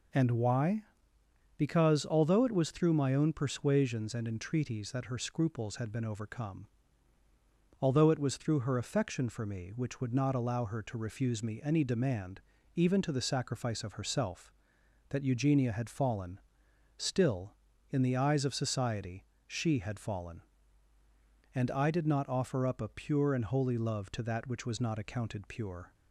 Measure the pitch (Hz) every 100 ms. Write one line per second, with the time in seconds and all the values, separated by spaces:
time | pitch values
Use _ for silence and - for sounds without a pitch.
0 | _ 143 123 117 120 127 156 214 - _
1 | _ _ _ _ _ - 143 170 160 151
2 | - 156 156 202 254 196 156 - 175 156
3 | 135 135 151 - 139 - 143 143 135 117
4 | 107 120 117 113 - 160 143 107 101 131
5 | 120 123 - - 160 - 107 - 113 117
6 | 113 104 107 - 107 95 104 _ _ _
7 | _ _ _ _ _ _ _ _ 135 135
8 | 156 156 143 - - 151 117 127 - 208
9 | 220 - 123 - 107 98 87 117 123 -
10 | 123 127 135 127 120 123 113 113 101 117
11 | 110 - 127 113 113 110 147 160 131 117
12 | 131 117 92 98 _ _ _ - 175 196
13 | 180 131 - 135 - 117 123 110 107 -
14 | 101 147 104 87 - _ _ _ _ _
15 | _ 139 135 123 143 143 127 101 113 -
16 | 135 107 90 95 _ _ _ _ _ _
17 | - - 175 92 98 _ _ _ _ 135
18 | 127 127 139 151 135 - 135 - 123 104
19 | 95 92 - _ _ - 170 135 92 104
20 | - 95 87 85 - _ _ _ _ _
21 | _ _ _ _ _ 131 123 135 147 170
22 | 156 143 139 131 127 135 127 - 110 -
23 | - 147 143 131 101 135 127 120 113 107
24 | 98 - 113 113 131 120 123 107 120 110
25 | - 127 110 107 - - 104 87 87 _
26 | _